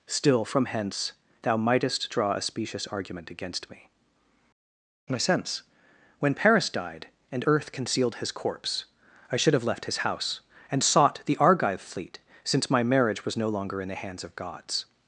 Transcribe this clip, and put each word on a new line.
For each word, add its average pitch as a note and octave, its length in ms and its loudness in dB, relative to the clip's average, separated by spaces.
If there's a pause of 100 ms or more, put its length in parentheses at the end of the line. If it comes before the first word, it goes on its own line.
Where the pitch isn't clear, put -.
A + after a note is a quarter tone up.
Still, B2 380 2
from C3+ 200 2
hence - 480 -4 (300)
thou A#2 140 2
mightest B2 520 2
draw G2+ 240 0
a G2+ 80 -2
specious - 460 -6
argument F2+ 420 -8
against F2+ 400 -10
me; - 200 -20 (1160)
my B2+ 100 -2
sense - 460 0 (560)
when C#3+ 140 2
Paris G#3+ 360 4
died, E2+ 380 -8 (240)
and B2+ 140 -4
Earth D3+ 260 2
concealed B2 460 -2
his - 140 -6
corpse, - 540 -6 (460)
I B2+ 60 0
should D3 160 4
have A#2+ 120 2
left A2 200 -2
his - 140 -4
house - 420 -4 (300)
and C#3 120 0
sought - 420 6
the D3 120 0
Argive C#3+ 440 4
fleet, - 380 -12 (240)
since - 280 0
my B2 120 4
marriage A#2+ 420 2
was G#2+ 120 -4
no A2 120 0
longer G2 320 -4
in F#2+ 80 -6
the F#2+ 60 -6
hands F#2 300 -10
of F2 100 -16
gods. - 520 -8 (200)